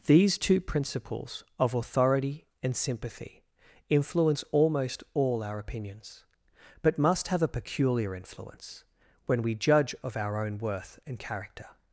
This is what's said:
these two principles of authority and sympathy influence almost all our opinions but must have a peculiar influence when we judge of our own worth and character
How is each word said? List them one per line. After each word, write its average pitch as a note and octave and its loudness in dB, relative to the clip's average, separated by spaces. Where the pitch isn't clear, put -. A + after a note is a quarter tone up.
these F#3 6
two F#3 4
principles - -6
of B2+ 2
authority C3+ 0
and C3 -2
sympathy - -8
influence D3+ 2
almost D3 2
all B2+ 0
our G#2 -6
opinions G#2 -10
but D#3+ 4
must D#3+ 2
have F3+ 0
a D#3 2
peculiar A#2+ -2
influence - -16
when A#2+ 2
we A2+ 0
judge D3 4
of B2+ -8
our G#2 -2
own G#2 -4
worth G#2 -6
and B2 -10
character - -10